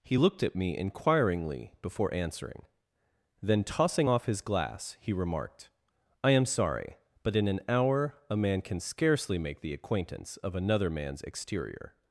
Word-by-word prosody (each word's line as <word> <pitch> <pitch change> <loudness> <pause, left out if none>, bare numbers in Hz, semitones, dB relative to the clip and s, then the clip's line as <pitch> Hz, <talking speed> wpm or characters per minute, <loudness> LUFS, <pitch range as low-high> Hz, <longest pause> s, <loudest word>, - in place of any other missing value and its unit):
He 130 - +2
looked 185 +8 +5
at - - 0
me 90 -1 -1
inquiringly 90 - +1
before - - -2
answering, 90 -2 -5 0.8
then 105 +1 +3
tossing 160 - +3
off 120 -1 +3
his 110 -5 -1
glass, - - -3
he - - -4
remarked: 90 -5 -4 0.5
"I 135 - +6
am 130 -1 +7
sorry, - - -1 0.3
but 110 -1 -1
in 105 -1 +4
an 95 -1 0
hour 135 +4 +3
a 105 - -1
man 100 -2 +2
can 95 -2 -5
scarcely 140 - +1
make 75 -3 -6
the 80 - -6
acquaintance 70 - -5
of 95 -1 -6
another 95 -1 +2
man's 70 -3 -6
exterior." - - -7
100 Hz, 160 wpm, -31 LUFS, 90-130 Hz, 0.8 s, am